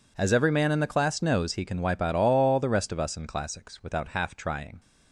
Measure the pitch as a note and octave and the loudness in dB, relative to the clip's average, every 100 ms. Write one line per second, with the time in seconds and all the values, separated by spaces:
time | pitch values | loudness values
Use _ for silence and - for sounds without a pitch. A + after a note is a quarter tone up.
0 | _ - G2 A#2+ D#3 D3+ D3+ D3+ D3 D3 | _ -2 2 4 4 2 2 0 0 0
1 | C#3+ - E3 A2 E2+ - F2+ F2+ F2+ F2+ | 0 0 0 2 0 -4 -4 -2 0 0
2 | E2+ E2+ A2 C3 C3+ C3+ C3 G#2+ - E2 | 0 4 4 4 4 2 2 0 0 -4
3 | D#2 - D#2 D2 D2 - - - E2+ E2 | -4 -4 -8 -6 -8 -12 -16 -16 -6 -6
4 | C#2+ F#2+ F2 - - D2 C2+ - _ _ | -4 -4 -4 -6 -6 -6 -10 -18 _ _
5 | _ | _